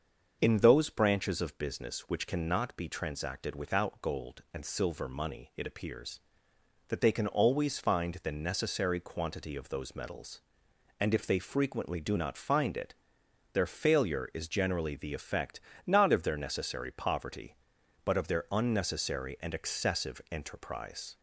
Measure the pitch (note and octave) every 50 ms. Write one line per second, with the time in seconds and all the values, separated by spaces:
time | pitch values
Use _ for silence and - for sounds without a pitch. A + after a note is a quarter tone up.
0 | _ _ _ _ _ _ _ _ - A#2+ A2+ G#2 G#2+ A#2 C3 D#3 D#3 - _ -
1 | A2 G2+ G2+ G2 - - F2+ - F2+ D2+ - _ D2 C#2+ - - B1+ A#1+ - -
2 | - - E2 D#2+ - - - F2 E2 E2 F2 G#2 B2 B2+ - - F2+ D#2+ - -
3 | F2+ D#2 D2 - - C2+ C2+ - - D#2 - C#2+ D2 - - G2 G#2+ - - -
4 | - E2 C#2+ C2 B1+ B1 - - _ _ - D#2 C#2+ - - - G2 F2 D#2 -
5 | D2 C2 C2 C#2 D#2+ D#2+ - A#1 B1+ - _ - - - _ - - D#2 B1 A#1
6 | A#1+ - - - _ _ _ _ _ _ _ _ _ _ _ _ _ _ A#2 -
7 | - A2+ G#2 - G#2 G#2 - G#2 G#2 A#2+ C3+ D3 D3 C#3+ - - - A2 G2 F2
8 | E2+ F2 E2 F2+ - F2+ D2+ D2+ D2+ F2 G2 - A2+ G2+ - - G2 F#2 F2+ F2
9 | - - - - E2 D#2+ - F2+ - E2 D2 C2+ C#2 - C#2+ C#2 C2 - - C2+
10 | B1 - - A1+ A1+ - - - _ _ _ _ _ _ _ _ _ _ _ _
11 | G2+ G#2+ G#2 G#2+ - - G2+ F#2 - - - C#3 C#3 C#3 - A#2 - - F2 E2+
12 | D#2 - G#2 F2+ D#2+ C#2 - - - - C#3 D3+ C#3+ G#2 - - - - - _
13 | _ _ _ _ _ _ _ _ _ _ _ G2 F#2 - - - - D3+ D#3+ D3+
14 | A#2+ F2 D2 C2+ B1+ - - D#2+ E2 - - G2+ F#2 F#2 F#2 E2+ D#2+ D2+ D2 D2
15 | - D2 C#2 - - - G#2 F2+ C#2+ - - - _ - - - - - F#3 G#3
16 | G#3 F3 B2+ F2+ E2+ E2+ D#2 D2+ C#2+ C#2 - - - - - B1+ B1 C2 - -
17 | - F#2 E2+ C#2+ - - - - G#1+ - - _ _ _ _ _ _ _ _ _
18 | _ G2+ F#2 F#2+ E2+ E2 F2 E2 - _ G2 G#2+ A#2 B2 A2+ G#2 F2+ - E2 D#2+
19 | - - C#2+ C2+ C2 C2 C#2 - - E2+ F#2 - - - - - - G#2 F#2 -
20 | - - B1+ - - _ E2 D#2 D2 - - - - - C2 A1 A1 G1+ - -
21 | - - - _